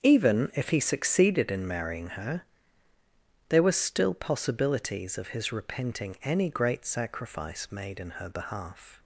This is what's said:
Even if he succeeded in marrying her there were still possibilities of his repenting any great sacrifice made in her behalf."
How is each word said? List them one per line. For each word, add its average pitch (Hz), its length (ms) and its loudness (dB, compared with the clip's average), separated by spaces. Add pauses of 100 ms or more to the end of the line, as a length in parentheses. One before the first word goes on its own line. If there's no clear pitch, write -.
Even 147 520 6
if - 140 -2
he 160 100 4
succeeded 180 720 2
in 95 160 -2
marrying 85 420 -6
her 120 320 -6 (1080)
there 160 120 8
were 185 100 6
still 185 420 0
possibilities 123 1040 -2
of - 120 -8
his 113 220 -6
repenting 110 720 -6
any 175 260 0
great 120 360 0
sacrifice - 840 -6
made 98 300 -8
in 87 120 -8
her 92 180 -12
behalf." 90 760 -10